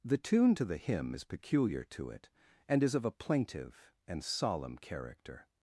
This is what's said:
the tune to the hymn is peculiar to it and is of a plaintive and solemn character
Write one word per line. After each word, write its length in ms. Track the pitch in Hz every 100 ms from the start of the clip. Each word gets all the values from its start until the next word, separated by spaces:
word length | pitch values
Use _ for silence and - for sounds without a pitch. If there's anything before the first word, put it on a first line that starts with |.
the 140 | 120 139
tune 380 | - 226 247
to 100 | 208
the 120 | 104 80
hymn 360 | - 98 64
is 140 | 64
peculiar 580 | - 95 - 147 117 67
to 260 | - - 64
it 200 | 57 - _ _ _ -
and 140 | 139
is 120 | 139
of 100 | 135
a 60 | 113
plaintive 800 | - - 147 113 78 62 - - _ -
and 160 | 82
solemn 540 | - - 123 85 65 62
character 720 | - 73 62 - - 62 - _